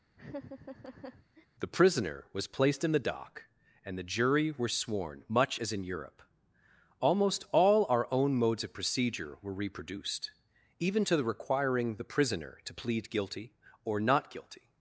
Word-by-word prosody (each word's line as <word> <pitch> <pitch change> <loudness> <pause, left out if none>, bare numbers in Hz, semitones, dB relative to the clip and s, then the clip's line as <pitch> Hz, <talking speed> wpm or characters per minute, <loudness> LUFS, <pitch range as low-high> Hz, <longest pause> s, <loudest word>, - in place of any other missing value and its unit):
The - - -5
prisoner 170 -9 +3
was 100 - -4
placed 135 +2 +1
in 165 - +2
the 150 - +4
dock, 130 - -7 0.3
and 95 -2 -9
the 90 -1 -9
jury 135 +9 +3
were 120 -5 -3
sworn 95 - -3
much 125 +4 +2
as 115 -1 -3
in 100 -3 -5
Europe; 90 0 -9 0.8
almost 195 +2 +2
all 205 +2 +7
our 120 +1 +1
own 135 +2 +3
modes 115 -2 +1
of - - -11
procedure 115 +5 -2
were 100 -1 -8
reproduced, 100 0 -6 0.5
even 195 +5 +1
to 175 -3 +3
the 145 - +1
requiring 125 0 -1
the 120 +3 -11
prisoner 115 - -1
to - - -9
plead 115 -2 -4
guilty 105 +2 -5 0.3
or 105 -2 -2
not 130 +7 +3
guilty. - - -16
120 Hz, 150 wpm, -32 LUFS, 105-145 Hz, 0.8 s, all